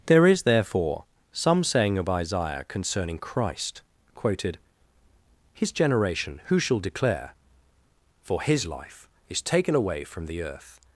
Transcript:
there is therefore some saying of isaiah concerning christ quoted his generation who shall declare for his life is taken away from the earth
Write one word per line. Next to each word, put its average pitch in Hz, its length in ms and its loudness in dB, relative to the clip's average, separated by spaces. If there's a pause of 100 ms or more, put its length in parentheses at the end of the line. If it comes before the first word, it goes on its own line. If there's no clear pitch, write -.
there 165 180 8
is 190 180 6
therefore 95 640 2 (260)
some 170 320 2
saying 104 340 2
of 90 120 -2
isaiah 85 580 -2
concerning 87 500 -4
christ - 640 -6 (340)
quoted 95 420 -4 (960)
his - 180 -4
generation 101 760 0
who 185 120 2
shall 127 200 0
declare 90 540 -4 (880)
for 87 200 -4
his 143 240 0
life 71 420 -14 (220)
is - 120 -6
taken 175 340 0
away 90 280 0
from 80 240 -10
the 85 140 -8
earth - 440 -12 (100)